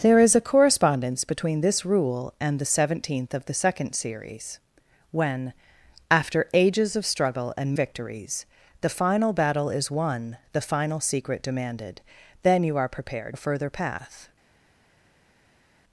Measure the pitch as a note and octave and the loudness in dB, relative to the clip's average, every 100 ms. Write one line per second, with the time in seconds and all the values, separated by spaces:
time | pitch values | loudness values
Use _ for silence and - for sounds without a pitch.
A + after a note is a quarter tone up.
0 | A3 A3+ A#3 A#3 - C4+ C#4 - D#3 C3+ | 8 8 8 6 4 6 6 6 4 2
1 | B2 B2+ - D#3+ E3 D#3 F3 G3 F3 G3+ | -2 -4 -4 -4 -2 2 2 0 0 2
2 | C3+ B2 C3 _ D3 C#3+ C#3 - D3 E3 | 2 -2 -8 _ -2 -2 0 0 0 -2
3 | - C3+ B2+ C#3 - C#3 F#3 F3+ C3+ - | -4 -6 -4 -6 -6 0 0 0 -6 -6
4 | A#2+ G#2+ G2+ A2 - - _ _ _ _ | -8 -10 -12 -14 -14 -16 _ _ _ _
5 | _ D#3+ D3+ C3 C3 - _ _ _ - | _ -2 -2 -2 -8 -10 _ _ _ -20
6 | _ E3 - D#3+ - F3+ F#3 F#3+ G#3 A3 | _ 2 4 -2 2 4 4 2 -2 -2
7 | F#3+ - C3+ B2 B2 - C#3 C#3+ C3+ - | -4 -2 -2 -2 -6 -4 -2 -2 -2 -4
8 | A2+ A2 F#2+ - - _ _ _ E3+ - | -10 -12 -10 -12 -12 _ _ _ -6 0
9 | F#3 G#3 A3 F3+ D3 D3 D3 C#3 C#3 C#3+ | 0 2 2 2 0 0 -2 -2 -4 -2
10 | E3 B2 A#2 A#2 _ D3+ - D3 D3+ D#3 | -2 -4 -8 -12 _ -6 -2 -2 -2 -4
11 | - C#3 - B2+ C3+ C3 B2 A2+ G#2 F2 | -4 -4 -4 -6 -4 -4 -6 -8 -12 -16
12 | _ - - _ F3+ F#3 E3 C#3+ B2+ - | _ -20 -20 _ 2 4 2 0 -2 -6
13 | - A#2+ A2+ B2+ D3 C#3+ C#3+ - E3 - | -10 -10 -10 -8 -4 -4 -4 -4 -6 -6
14 | - - - _ _ _ _ _ _ _ | -12 -20 -20 _ _ _ _ _ _ _
15 | _ _ _ _ _ _ _ _ _ | _ _ _ _ _ _ _ _ _